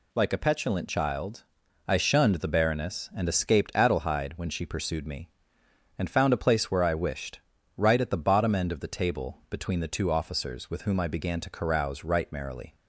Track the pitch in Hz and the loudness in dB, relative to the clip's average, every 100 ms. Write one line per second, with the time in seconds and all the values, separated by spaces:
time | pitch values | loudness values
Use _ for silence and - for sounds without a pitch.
0 | _ - 104 - 151 151 127 92 - - | _ 0 0 2 0 0 0 -2 -2 -2
1 | 73 69 92 113 _ _ _ _ - 95 | -2 -2 -6 -10 _ _ _ _ 0 0
2 | - 143 131 90 85 82 80 78 78 - | 4 4 4 2 2 2 2 0 -4 -8
3 | - - 85 - - 110 - - 120 90 | -10 -4 0 0 4 4 4 2 4 4
4 | 80 76 71 82 85 - 85 78 - 80 | 0 -2 -4 -6 -8 -6 -6 -6 -4 -6
5 | 73 67 82 _ _ _ _ _ _ - | -6 -10 -12 _ _ _ _ _ _ -6
6 | 92 139 135 123 - 113 - 92 87 80 | 0 4 4 4 4 2 2 2 2 2
7 | 85 - - - _ _ _ - 107 123 | -2 -4 -12 -16 _ _ _ 0 4 4
8 | 123 90 87 98 110 98 90 76 - - | 2 0 2 4 4 2 0 -4 -8 -2
9 | 90 71 65 - _ - - 90 80 - | -2 -2 -8 -10 _ -8 -2 -2 -2 -2
10 | 92 80 - 76 67 62 - 85 - 95 | 0 0 0 -6 -6 -8 -8 -6 -2 0
11 | 85 82 87 85 - - 82 78 73 69 | 0 -2 -2 -4 -6 -6 0 0 -2 -6
12 | 80 85 - 73 67 64 - _ | -2 -2 0 -6 -8 -10 -14 _